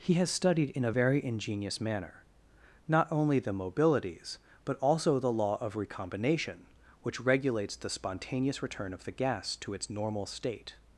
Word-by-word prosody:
He 180 Hz, -2 st, +4 dB
has 175 Hz, -1 st, +3 dB
studied 165 Hz, -8 st, +3 dB
in 135 Hz, -, -2 dB
a 115 Hz, -, +2 dB
very 125 Hz, +4 st, +4 dB
ingenious 105 Hz, -5 st, -3 dB
manner, 105 Hz, -7 st, -5 dB, 0.6 s
not 160 Hz, +1 st, +4 dB
only 150 Hz, -4 st, +4 dB
the 105 Hz, -, -4 dB
mobilities, 95 Hz, -, +1 dB, 0.2 s
but -, -, -3 dB
also 155 Hz, +1 st, +4 dB
the 125 Hz, -1 st, +1 dB
law 105 Hz, -2 st, +1 dB
of 110 Hz, 0 st, -5 dB
recombination 105 Hz, -, -2 dB, 0.3 s
which -, -, -4 dB
regulates 130 Hz, -5 st, +2 dB
the -, -, -8 dB
spontaneous 130 Hz, +9 st, -3 dB
return 105 Hz, -7 st, -6 dB
of 90 Hz, -, -12 dB
the -, -, -8 dB
gas 130 Hz, -2 st, -1 dB
to 100 Hz, -, -8 dB
its 95 Hz, -, -5 dB
normal 105 Hz, -1 st, -3 dB
state. -, -, -6 dB
125 Hz, 165 wpm, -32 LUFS, 105-140 Hz, 0.6 s, He